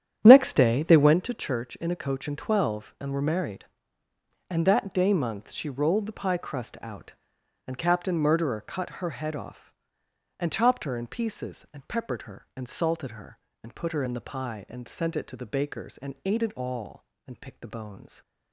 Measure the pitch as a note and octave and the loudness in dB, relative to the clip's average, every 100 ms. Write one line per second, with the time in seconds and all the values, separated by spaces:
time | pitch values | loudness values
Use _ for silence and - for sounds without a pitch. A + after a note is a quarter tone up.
0 | _ _ G#3+ C4 - - A#2 A#2+ E3 D#3+ | _ _ 12 12 10 4 4 2 6 8
1 | D3 E3+ - - - A#2+ B2 - E3 F3 | 8 4 0 -8 -4 -6 -6 -6 -4 -4
2 | C#3 C3+ - C#3+ - G#3+ C3+ G#2+ - _ | -4 -4 -6 -6 0 0 2 -2 -10 _
3 | C#3 C#3 D3 F3 C#3 G2 - _ _ _ | -6 -2 0 0 -4 -8 -16 _ _ _
4 | _ _ _ _ _ E3+ E3+ G#3 - F#3 | _ _ _ _ _ 2 4 4 2 0
5 | F#3+ F#3 B2 G#2 - - D3+ B2+ D3 G3+ | 2 2 0 -4 -10 -8 -8 0 0 0
6 | G3+ - F#3+ F3+ - C3+ A#2 - A2+ G2+ | -2 -6 -4 -2 -4 -8 -8 -10 -10 -12
7 | - _ _ _ _ _ - B2+ F3 F3 | -14 _ _ _ _ _ -12 -4 0 0
8 | F#3 E3+ D3 D#3+ D#3 G#2+ - - F3+ - | 0 0 2 2 0 -4 -6 -8 -8 -6
9 | F3 B2 D#3 D3 F#2+ - _ _ _ _ | -8 -6 -6 -6 -10 -16 _ _ _ _
10 | _ _ _ _ E3+ - A#3+ B3 D3 A#2+ | _ _ _ _ -4 2 2 2 -4 -4
11 | A#2+ - A3+ - A2 E2+ - C#3+ - A3+ | -6 -4 -4 -4 -10 -10 -16 -18 -8 -8
12 | - A#2+ - F#2+ _ - B2+ - E3 E3 | -4 -8 -8 -16 _ -12 -10 -4 -2 -2
13 | B2 A2 D#2 - _ _ E3 - E3+ D#3 | -8 -12 -16 -20 _ _ -18 -8 -6 -4
14 | B2+ A#2+ - C3 B2+ A2 - B2 A#2+ - | -4 -6 -8 -8 -8 -8 -12 -14 -12 -6
15 | E3 D#3+ - A2+ A#2 C3+ D3 - F#2 - | -4 -4 -6 -12 -6 -4 -4 -6 -12 -10
16 | C#3 - F#3+ G#3+ A3 - B2+ B2 G#2+ - | -12 -6 -2 0 -2 -4 -6 -6 -8 -14
17 | _ _ - B2 - _ A2+ A2+ G#2+ G2+ | _ _ -18 -14 -14 _ -10 -10 -10 -14
18 | - - _ _ _ | -16 -18 _ _ _